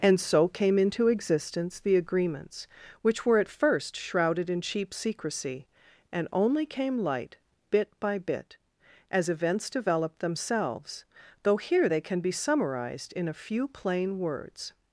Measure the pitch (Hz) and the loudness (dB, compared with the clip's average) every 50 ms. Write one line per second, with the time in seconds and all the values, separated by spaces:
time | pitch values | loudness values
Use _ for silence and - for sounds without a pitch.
0 | 196 196 190 185 - - - 156 165 180 - - 208 196 196 196 190 202 - - | 8 6 6 6 4 4 4 4 4 4 2 0 2 4 4 4 4 2 2 2
1 | 233 226 240 208 - - 165 151 - - - 175 170 180 - - _ 202 190 180 | 2 4 2 2 2 0 0 0 0 -4 -6 -4 -6 -6 -8 -4 _ 2 2 2
2 | 170 - 185 185 180 175 151 139 156 - - - - _ - - - - - _ | 2 2 0 0 0 0 -2 -6 -10 -14 -16 -16 -16 _ -20 -20 -20 -20 -20 _
3 | - 220 226 - - 247 226 214 190 - - _ 294 302 226 143 - - - - | 0 0 0 2 2 4 4 4 4 0 0 _ 2 2 2 2 -2 -6 -12 -12
4 | - - - 180 170 165 170 170 180 175 175 175 175 - - 208 196 185 - - | -10 -2 0 2 2 2 2 0 -2 -2 -2 -4 -4 -4 -4 -4 -6 -6 -8 -4
5 | - 226 214 - - 156 - - - 139 131 127 - _ _ _ _ - - _ | -4 -4 -4 -4 -6 -6 -6 -6 -8 -8 -8 -10 -14 _ _ _ _ -20 -20 _
6 | _ _ - 175 160 - - 185 202 240 277 302 311 - - 262 269 269 262 240 | _ _ -6 -6 -4 -2 0 0 2 2 2 0 -2 -4 -4 -4 -2 -2 -2 -2
7 | 196 151 135 123 - - - _ _ _ _ _ _ _ - 208 202 _ _ _ | -2 -2 -2 -2 -6 -10 -16 _ _ _ _ _ _ _ 0 0 0 _ _ _
8 | - 202 202 196 180 - 143 - - _ - _ _ _ _ _ _ - - - | -4 -4 -4 -2 -2 -4 -4 -4 -6 _ -20 _ _ _ _ _ _ -20 -20 -20
9 | _ _ - 190 170 170 170 156 170 165 185 214 - - - 269 220 185 170 160 | _ _ 0 0 0 0 0 0 0 0 0 0 -4 -4 -6 -2 0 2 2 2
10 | 160 160 _ _ - 170 170 165 - - 240 220 185 131 113 - - - - - | 0 -2 _ _ -4 -4 -4 -4 -4 -2 -2 0 0 -2 -4 -6 -10 -14 -16 -16
11 | - _ _ - - - - _ _ 202 208 208 - - 349 359 330 185 165 156 | -18 _ _ -20 -20 -20 -20 _ _ 2 2 2 0 0 2 2 4 4 2 0
12 | 160 - 190 180 165 185 180 - - - 302 302 208 139 131 123 120 120 135 120 | 0 -2 -4 -2 -2 -2 -4 -2 -2 0 2 2 2 0 -2 -4 -4 -6 -8 -10
13 | - - - - 175 165 151 - - - 214 233 262 277 - - - 196 180 180 | -12 -10 -6 -4 -4 -4 -6 -8 -8 -6 -4 -4 -4 -4 -8 -6 -4 -2 0 0
14 | 185 190 196 190 180 160 143 - - - _ - - - _ _ _ _ | -2 -2 -2 -4 -4 -4 -4 -6 -8 -12 _ -14 -14 -14 _ _ _ _